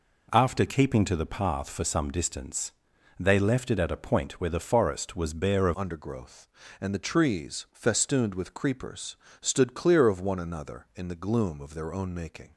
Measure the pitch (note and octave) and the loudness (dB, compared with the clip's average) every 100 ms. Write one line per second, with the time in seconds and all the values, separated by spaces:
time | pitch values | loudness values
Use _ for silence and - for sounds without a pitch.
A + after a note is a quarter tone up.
0 | _ _ _ A2 B2+ - F#2+ - C3+ A2+ | _ _ _ 4 4 2 2 4 4 4
1 | F#2 E2+ D#2 - F#2+ C#2 D2 - - E2+ | 4 0 -2 -2 -2 -2 -6 -6 -2 -2
2 | D2 - - - C2 - - _ _ _ | -2 -2 -4 -6 -8 -8 -8 _ _ _
3 | _ - F2+ G2 G2+ B2+ - G2+ D#2+ - | _ -2 4 4 4 2 0 0 0 -2
4 | - G#2+ C#2 - F2 E2+ - A#2+ F2+ - | 0 0 0 -4 -2 -2 2 2 2 -2
5 | - F#2 E2 D#2 F#2+ G2 F#2 E2 G2 D#2+ | -8 -4 -4 -2 0 2 2 0 -6 -8
6 | D2 C2 B1+ - _ _ - - G2 G2 | -10 -12 -14 -20 _ _ -20 -8 -4 -4
7 | - E3 D#3 F#2 C2+ - - _ A#2+ G#2 | 0 2 2 0 -6 -12 -14 _ 0 2
8 | - C#3 A2 F#2 F2 - C#3+ B2+ - - | 2 2 2 -2 -8 -2 -2 -2 -8 -12
9 | - - - - - - B2 - E3+ F3 | -14 -14 -20 -8 -2 2 2 2 4 6
10 | A#2 F#2 F#2+ F#2 E2+ E2 C#2+ - _ - | 6 4 -2 -4 -4 -8 -10 -14 _ -10
11 | F2+ E2+ F#2 A#2 G2+ D2 C#2+ D#2 D#2 F2+ | -6 -4 0 0 0 -4 -12 -8 -6 -4
12 | F#2 F2 E2 - C2+ | -6 -6 -8 -12 -20